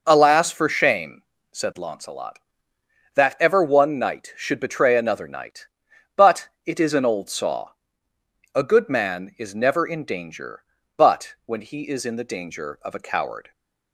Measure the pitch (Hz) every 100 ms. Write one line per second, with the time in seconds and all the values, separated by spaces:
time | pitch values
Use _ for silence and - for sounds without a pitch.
0 | - 156 147 156 170 - 151 - 147 104
1 | 76 - _ _ _ - 101 90 82 76
2 | - 67 57 _ _ _ _ _ _ _
3 | _ - 135 - 165 190 160 143 147 139
4 | 107 73 - - - 139 127 - 135 120
5 | 113 98 80 69 58 - - _ _ _
6 | _ - 196 170 - _ - 165 156 143
7 | 127 104 92 - 87 62 - _ _ _
8 | _ _ _ _ _ 135 139 220 208 127
9 | 98 90 95 - 107 104 127 160 160 165
10 | 127 95 82 78 64 55 _ _ _ -
11 | 143 82 - - - 110 - 147 147 135
12 | 123 113 120 98 87 80 73 73 - 98
13 | - 90 69 55 - _ _ _ _